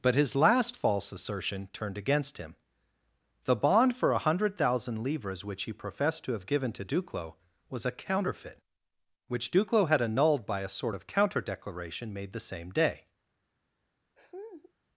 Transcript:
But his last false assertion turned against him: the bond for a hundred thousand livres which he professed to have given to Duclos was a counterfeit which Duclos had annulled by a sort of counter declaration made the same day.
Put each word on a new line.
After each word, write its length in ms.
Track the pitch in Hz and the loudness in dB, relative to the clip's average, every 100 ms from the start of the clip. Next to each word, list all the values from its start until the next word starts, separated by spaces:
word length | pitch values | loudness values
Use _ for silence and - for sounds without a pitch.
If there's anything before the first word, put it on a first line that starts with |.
But 140 | 127 | 4
his 200 | 120 143 | 4 2
last 400 | 139 165 254 233 | 4 4 4 0
false 360 | - 117 101 - | 0 0 0 -4
assertion 580 | 92 - 101 - 98 98 | -8 -6 -4 -4 -6 -8
turned 220 | - 104 | -8 -6
against 440 | 98 101 147 139 - | -4 0 0 0 -10
him: 160 | 80 - _ _ _ _ _ _ _ _ | -14 -14 _ _ _ _ _ _ _ _
the 120 | - | 0
bond 400 | 120 143 196 254 | 2 6 6 6
for 180 | 240 151 | 4 2
a 120 | 117 | 4
hundred 320 | 156 180 208 - | 2 2 0 2
thousand 460 | 135 123 123 110 | 2 2 -2 -4
livres 420 | 123 156 104 95 | -2 -2 -4 -6
which 200 | 101 98 | -6 -6
he 80 | - | -6
professed 500 | 104 104 - 147 156 | -6 -8 0 0 0
to 80 | - | -4
have 160 | 110 92 | -6 -2
given 260 | 143 127 | -2 -2
to 120 | - | -4
Duclos 520 | 117 160 185 92 82 - _ _ _ | -2 -2 -2 -8 -8 -12 _ _ _
was 160 | 131 | -4
a 60 | 123 | -4
counterfeit 720 | - - 190 170 - - - _ _ _ _ _ _ _ | -6 -4 -2 -2 -6 -14 -18 _ _ _ _ _ _ _
which 240 | 123 - | -4 2
Duclos 380 | 180 214 226 160 | 2 4 2 4
had 120 | 147 | 2
annulled 460 | 113 113 156 143 107 | 2 4 4 2 0
by 140 | 98 | -4
a 80 | 98 | -4
sort 260 | - 120 | -4 -4
of 140 | 98 - | -4 -4
counter 340 | - 208 131 | 0 2 0
declaration 720 | 107 95 - 87 85 - 113 | -4 -6 -8 -8 -10 -8 -8
made 200 | 98 98 | -8 -8
the 140 | 107 - | -8 -8
same 240 | 90 87 | -10 -6
day. 360 | 98 156 82 _ _ _ _ _ _ _ _ _ _ _ _ _ 359 440 339 - _ _ | 0 0 0 _ _ _ _ _ _ _ _ _ _ _ _ _ -16 -14 -18 -20 _ _